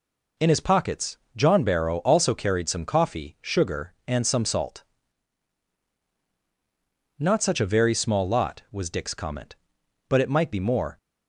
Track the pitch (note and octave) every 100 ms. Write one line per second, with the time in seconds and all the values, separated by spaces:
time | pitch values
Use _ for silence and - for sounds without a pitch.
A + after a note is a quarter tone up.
0 | _ _ _ _ E3 C#3+ - F#3+ - D#2
1 | - - _ A2 D3 G3 G2+ E2+ D#2+ E2+
2 | A#2+ E3 - A2+ G2+ F2+ E2+ F2 D#2+ D#3
3 | E3 E2 D2 _ - - A#2 D2 D2+ _
4 | - B2 A#2 B2+ A2 F#2+ C2+ - _ _
5 | _ _ _ _ _ _ _ _ _ _
6 | _ _ _ _ _ _ _ _ _ _
7 | _ _ D#3 G#3+ - F3 G2 G#2+ A#2 A2+
8 | - G2+ F#2 A#2+ F2+ - _ G2+ E2+ F2+
9 | - - E2+ D2 - - _ _ _ _
10 | _ C3 C3 C#3+ C3 G2+ G2 B2 D2+ -
11 | _ _